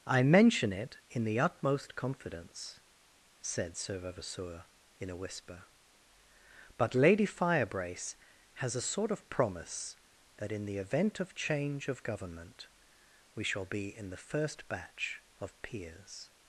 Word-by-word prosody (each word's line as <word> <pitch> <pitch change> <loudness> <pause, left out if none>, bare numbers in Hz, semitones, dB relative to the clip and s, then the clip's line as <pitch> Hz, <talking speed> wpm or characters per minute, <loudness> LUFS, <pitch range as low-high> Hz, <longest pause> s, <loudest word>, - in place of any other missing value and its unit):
"I 130 -1 +5
mention 175 - +9
it 100 +3 -7
in 120 - -2
the 110 +1 +1
utmost 140 -4 +1
confidence," 125 -10 -7 0.6
said 85 +1 -3
Sir 100 -3 -4
Vavasour 90 -1 -9 0.3
in 95 - -8
a 90 - -8
whisper; 90 0 -10 1.1
"but 120 +1 +2
Lady 195 +11 +9
Firebrace 115 - 0 0.4
has 130 -2 -2
a 125 - -1
sort 210 - 0
of 200 - -4
promise 95 - -2 0.4
that 105 +1 -7
in 105 -1 -4
the 100 0 -5
event 185 - +1
of 185 - -4
change 145 -2 -1
of 135 -3 -4
government, 90 -4 -9 0.7
we - - -5
shall 95 -2 -1
be 100 +1 -6
in 100 -4 -11
the 90 - -11
first 150 +5 -4
batch - - -5 0.2
of - - -11
peers." 85 -1 -11
110 Hz, 140 wpm, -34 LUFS, 95-145 Hz, 1.1 s, mention